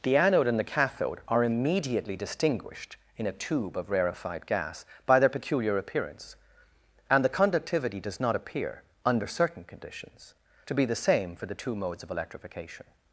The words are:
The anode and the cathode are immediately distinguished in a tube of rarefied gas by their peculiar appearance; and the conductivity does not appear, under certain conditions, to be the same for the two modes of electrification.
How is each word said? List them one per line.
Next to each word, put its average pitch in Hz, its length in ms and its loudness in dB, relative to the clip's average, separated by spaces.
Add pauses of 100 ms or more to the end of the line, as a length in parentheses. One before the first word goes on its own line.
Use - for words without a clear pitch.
The 135 140 4
anode 170 300 4
and 120 100 2
the 107 60 0
cathode - 640 -2
are 117 160 2
immediately 120 720 0
distinguished - 840 -4 (200)
in 110 100 -4
a 95 60 -2
tube 101 440 -4
of 90 140 -6
rarefied 87 560 -2
gas 82 380 -4 (220)
by 131 120 8
their 131 100 8
peculiar 117 480 0
appearance; 95 600 -6 (760)
and 135 140 6
the 131 40 4
conductivity 156 720 2
does 95 220 -6
not 113 160 2
appear, 98 480 -6 (220)
under 120 220 2
certain 160 380 -2
conditions, - 680 -16 (320)
to - 80 -6
be 131 120 2
the 113 100 0
same 98 400 2
for 107 100 -8
the 95 80 -8
two 120 220 -4
modes 90 260 -6
of 85 80 -16
electrification. 85 760 -10 (260)